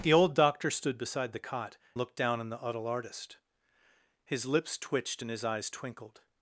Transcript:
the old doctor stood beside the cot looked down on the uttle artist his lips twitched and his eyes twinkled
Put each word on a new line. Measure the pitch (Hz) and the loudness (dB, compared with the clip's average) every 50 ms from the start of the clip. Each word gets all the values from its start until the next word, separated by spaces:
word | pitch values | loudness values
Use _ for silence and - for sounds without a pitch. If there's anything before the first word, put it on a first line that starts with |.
| - | 6
the | 160 156 | 8 8
old | 165 185 175 143 | 8 8 6 6
doctor | 160 151 147 - - - 156 | 6 6 6 6 2 -2 -2
stood | - - - 147 127 | -2 0 -2 -2 -2
beside | 113 120 - - 135 127 120 | -2 -6 -4 -2 -2 -2 -2
the | 113 113 | -4 -10
cot | - - 135 123 110 101 - _ _ _ _ 120 | -8 -6 -6 -6 -6 -8 -10 _ _ _ _ -4
looked | 123 - _ | -4 -4 _
down | - 127 120 120 117 | 0 2 2 2 0
on | 113 113 | -2 -6
the | 113 | -8
uttle | 117 135 120 113 113 110 117 | -6 -4 -4 -4 -4 -4 -2
artist | 120 123 117 110 - - - - - _ _ _ _ _ _ _ _ _ _ _ _ _ _ _ _ _ _ | -4 -4 -4 -8 -12 -14 -14 -14 -18 _ _ _ _ _ _ _ _ _ _ _ _ _ _ _ _ _ _
his | - 147 123 117 | -6 -4 -4 -2
lips | 131 143 165 160 - - - | 2 2 2 2 0 -10 -10
twitched | - - - 131 - - - - | -4 0 0 0 0 -2 -8 -6
and | 127 113 | -6 -6
his | 117 110 | -6 -2
eyes | 120 113 110 107 101 - | -2 -2 -2 -2 -4 -8
twinkled | - - - 127 113 - 113 110 _ - _ _ _ _ | -8 -8 -10 -10 -10 -12 -16 -18 _ -20 _ _ _ _